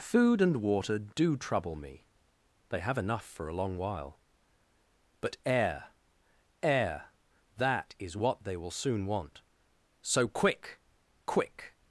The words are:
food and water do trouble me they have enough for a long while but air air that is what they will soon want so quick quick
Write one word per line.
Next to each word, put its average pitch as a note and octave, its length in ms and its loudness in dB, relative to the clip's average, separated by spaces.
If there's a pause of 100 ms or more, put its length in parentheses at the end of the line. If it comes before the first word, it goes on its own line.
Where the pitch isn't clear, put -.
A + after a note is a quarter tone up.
food A#3+ 400 6
and F3+ 200 6
water G#2 380 2
do C#3+ 380 0
trouble F2 380 -2
me C#2+ 300 -14 (640)
they - 100 -2
have A#2 180 -2
enough G#2 260 -2
for - 240 -10
a D#2 60 -6
long F#2 240 -2
while F2+ 420 -6 (1000)
but - 240 -6
air G#2+ 400 0 (760)
air A#2 500 0 (460)
that B2+ 400 0
is F#2 200 -8
what A2+ 260 -2
they F#2+ 140 -6
will E2+ 140 -8
soon A2 340 -2
want G2 360 -6 (600)
so B2 260 2
quick - 520 -2 (460)
quick - 500 -2 (160)